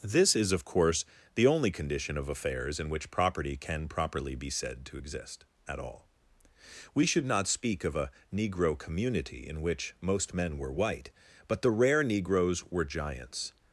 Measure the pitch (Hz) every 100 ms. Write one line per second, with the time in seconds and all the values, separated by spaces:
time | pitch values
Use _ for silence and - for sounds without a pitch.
0 | 101 107 196 113 101 92 - 92 82 82
1 | - - - - 127 160 117 - 73 71
2 | - 73 69 73 71 64 65 76 76 78
3 | - - 90 85 71 69 - 78 78 -
4 | 80 78 67 64 69 - 64 60 65 67
5 | 65 60 - - _ _ - 67 62 -
6 | _ _ _ _ _ _ - - - 139
7 | 170 170 131 104 98 - 117 98 82 76
8 | 67 - _ 95 107 90 85 71 - 82
9 | 123 101 65 60 64 78 85 80 - -
10 | 87 98 - 90 87 73 67 73 107 -
11 | - _ - - - 113 127 110 127 151
12 | 139 104 90 95 90 87 - 87 73 80
13 | 73 64 62 - - _ _